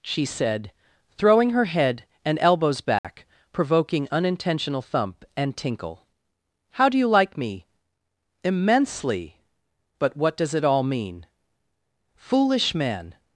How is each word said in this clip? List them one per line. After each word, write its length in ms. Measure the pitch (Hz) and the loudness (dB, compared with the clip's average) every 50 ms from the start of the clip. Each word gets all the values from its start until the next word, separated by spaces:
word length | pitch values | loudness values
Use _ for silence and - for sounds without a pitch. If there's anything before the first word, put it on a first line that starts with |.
she 240 | - - - - 147 | -8 -6 -4 -4 -4
said, 460 | - - - 139 113 110 107 107 95 _ _ _ _ _ _ _ _ | -4 -4 -2 -2 -2 -2 -4 -6 -12 _ _ _ _ _ _ _ _
throwing 400 | _ - 202 208 214 226 240 240 | _ 2 4 6 6 6 4 2
her 140 | 233 247 240 | 2 0 0
head 400 | 175 165 175 143 131 123 120 - _ _ _ _ | 0 2 2 2 2 0 -4 -10 _ _ _ _
and 140 | 156 156 156 | -2 0 4
elbows 420 | - 175 180 165 160 147 139 - | 4 4 4 4 2 0 0 -2
back, 440 | _ - 113 101 - - _ - - _ _ _ _ _ - | _ 0 0 0 -2 -6 _ -18 -20 _ _ _ _ _ -4
provoking 540 | - 165 135 165 165 160 - 175 151 139 - | -4 0 2 2 2 2 2 -2 -4 -2 -2
unintentional 680 | 139 160 180 180 180 175 - 185 165 151 - 151 143 135 | -2 0 0 0 -2 -2 -2 -2 -2 -2 -4 -4 -4 -6
thump 420 | 120 _ - 135 107 95 90 _ - _ _ | -6 _ -2 -2 -2 -2 -6 _ -20 _ _
and 200 | 135 139 139 131 | -4 -4 -4 -4
tinkle. 500 | - - 135 117 - 90 82 82 - _ _ _ _ _ _ _ _ _ _ _ _ _ _ | -6 -6 -6 -6 -6 -8 -12 -12 -14 _ _ _ _ _ _ _ _ _ _ _ _ _ _
"How 180 | _ - 262 269 | _ 0 2 2
do 80 | 254 | 2
you 100 | 262 254 | 2 0
like 300 | 233 220 202 196 190 - | 4 4 4 2 2 -2
me?" 300 | 151 131 110 98 92 - _ _ _ _ _ _ _ _ _ _ _ _ _ _ _ - | -8 -6 -6 -8 -10 -14 _ _ _ _ _ _ _ _ _ _ _ _ _ _ _ -4
"Immensely! 920 | 180 190 180 185 208 233 269 285 - - - - 135 107 90 85 76 _ _ _ _ _ _ _ _ _ _ _ _ _ _ | -2 -2 0 2 2 4 2 2 0 -4 -6 -4 -4 -4 -4 -6 -12 _ _ _ _ _ _ _ _ _ _ _ _ _ _
But 180 | 143 135 - | -2 -2 0
what 200 | 143 151 160 156 | 0 -2 -2 0
does 160 | - 165 147 160 | -2 -4 -2 -2
it 100 | 156 151 | 0 2
all 200 | 143 135 139 131 | 2 2 2 0
mean?" 420 | 135 135 123 107 92 87 87 85 _ _ _ _ _ _ _ _ _ _ _ _ _ _ _ _ _ _ | -2 -2 -4 -4 -6 -10 -14 -18 _ _ _ _ _ _ _ _ _ _ _ _ _ _ _ _ _ _
"Foolish 580 | _ - - 240 269 269 262 269 240 - - - | _ -6 0 2 2 2 2 2 0 0 -2 -2
man. 420 | 160 143 127 107 92 85 85 - _ _ _ _ | -2 -2 -2 -4 -6 -10 -14 -20 _ _ _ _